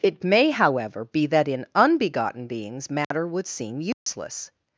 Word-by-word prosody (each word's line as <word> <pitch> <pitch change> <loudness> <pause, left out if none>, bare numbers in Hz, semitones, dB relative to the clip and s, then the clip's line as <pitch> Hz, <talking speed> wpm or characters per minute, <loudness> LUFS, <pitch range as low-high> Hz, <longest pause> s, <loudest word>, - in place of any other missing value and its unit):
It 405 - +1
may 210 +11 +6
however 120 - +1
be 150 +6 0
that 155 -1 +3
in 130 -2 -4
unbegotten 205 - +3
beings 120 +3 -9
matter 145 +3 -2
would 180 +2 -5
seem 125 -2 -7
useless. 225 - -6
150 Hz, 150 wpm, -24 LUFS, 125-190 Hz, -, may